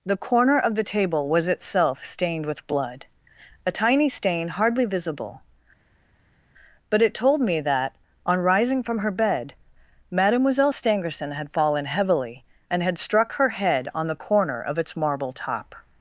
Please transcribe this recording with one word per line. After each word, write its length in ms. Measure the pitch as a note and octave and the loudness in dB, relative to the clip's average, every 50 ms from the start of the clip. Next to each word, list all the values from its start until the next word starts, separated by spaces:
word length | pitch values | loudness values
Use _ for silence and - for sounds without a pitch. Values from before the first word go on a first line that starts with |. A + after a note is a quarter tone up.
| _ | _
The 140 | F#3 G3 | -4 -4
corner 400 | F#3+ - - B3 A#3 B3 C4 C#4+ | -4 -2 0 2 4 4 4 4
of 160 | C#4+ - A#3 G#3+ | 2 2 0 0
the 160 | G#3 G#3 | -2 -4
table 400 | - - G#3 G3 F3 E3 D3+ C#3+ | -2 0 0 0 0 0 -2 0
was 220 | C#3+ D#3+ E3+ E3 F3+ | 2 0 2 2 0
itself 560 | F3+ - - - - F#3+ E3+ C#3+ C3 - - | 0 0 0 0 2 2 2 2 0 -2 -4
stained 400 | - - - F3+ E3+ E3 D#3+ D3+ | -4 -2 -2 -2 -2 -2 -4 -4
with 200 | D3 D3 - _ | -6 -6 -8 _
blood 380 | - D3+ C#3 C3+ A#2+ B2 C3+ - _ _ _ _ _ _ - - - - _ _ | -4 -4 -2 -2 -4 -10 -16 -20 _ _ _ _ _ _ -20 -20 -20 -20 _ _
a 60 | F#3 | -6
tiny 360 | F3+ - G#3+ A#3 C4 C#4+ D4+ | -2 0 2 2 4 4 4
stain 400 | C#4+ - - - F#3+ F3 E3+ E3 | 2 0 0 0 0 0 0 -4
hardly 380 | E3+ D#3 F3+ G#3+ A#3 A#3 B3+ B3 | -4 -2 0 0 2 2 0 0
visible; 560 | G#3 F#3+ F3 D#3 E3+ D3+ - A2+ G#2 - - _ _ _ _ _ _ _ _ _ _ _ _ _ _ _ _ _ _ _ _ _ _ _ - - - _ _ _ _ | 0 0 -2 -2 -4 -6 -6 -8 -10 -10 -16 _ _ _ _ _ _ _ _ _ _ _ _ _ _ _ _ _ _ _ _ _ _ _ -20 -20 -20 _ _ _ _
but 140 | G#3+ G#3 | 2 4
it 100 | A3+ G#3 | 4 2
told 300 | - - A3+ C4+ D4 D4 | 2 2 2 2 2 4
me 180 | C4 G3+ E3+ D#3 | 2 0 0 0
that, 340 | C#3 D3 C#3 C3 C3 - _ _ _ _ _ _ _ | 0 0 0 0 0 -2 _ _ _ _ _ _ _
on 160 | - F3+ F#3 | 0 0 2
rising 420 | F3 F#3 F#3 G3+ A#3 B3 C4+ C4 | 2 2 2 2 2 0 0 -2
from 180 | A#3+ - A#3 G#3+ | -2 -4 -4 -2
her 120 | G3 G#3+ | -2 -4
bed, 440 | F#3+ F#3 A3 G#3 E3 B2+ A#2+ C#3+ - _ _ - - - - _ _ _ _ _ | -2 0 0 0 0 -2 -4 -8 -14 _ _ -20 -20 -20 -20 _ _ _ _ _
Mademoiselle 600 | F3+ F#3 F#3+ G3+ A#3+ B3 C4 C4+ C4 C4+ C#4 C#4+ | 0 2 2 4 4 4 2 2 4 4 2 2
Stangerson 600 | C4+ - - A#3 G#3+ G3+ E3+ E3+ D3 - D3+ C#3+ | 2 0 0 0 0 0 -2 -4 -6 -6 -6 -6
had 180 | C#3+ D3 D3+ - | -6 -8 -8 -4
fallen 380 | - E3+ D#3 D3+ D3 D3 C#3+ | 0 2 2 2 2 0 -2
heavily 580 | C3+ C#3 F#3 G3 F#3 F3 C#3+ B2+ A#2 A#2+ B2+ - _ _ _ _ _ | -2 -2 -2 2 2 2 0 0 -6 -10 -16 -20 _ _ _ _ _
and 140 | F3 F3+ F3 | -2 0 0
had 160 | F#3 F3+ - | -2 -2 -2
struck 340 | - - - G#3+ A3+ A3 - | -2 2 2 2 2 2 0
her 160 | - C#4 A#3+ | 0 0 0
head 400 | G3+ F#3+ G3+ F3+ D3+ C3 C3 C#3 - | 0 0 0 0 0 0 -2 -4 -6
on 120 | D#3+ D#3+ | -4 -4
the 140 | D#3+ D#3 - | -4 -6 -8
corner 400 | - - G#3 G#3 F#3+ D3+ B2+ A#2 | -2 2 2 2 2 2 -2 -4
of 160 | - - D3 | -4 -4 -2
its 180 | E3+ D#3+ - - | -2 -4 -4 -4
marble 380 | E3 D#3 D3+ C#3+ C#3 C#3 B2+ B2+ | -2 -2 -2 0 -2 -4 -8 -8
top. 420 | - - D3+ B2 A2+ - _ - - _ _ _ _ | -8 -6 -6 -6 -6 -6 _ -20 -20 _ _ _ _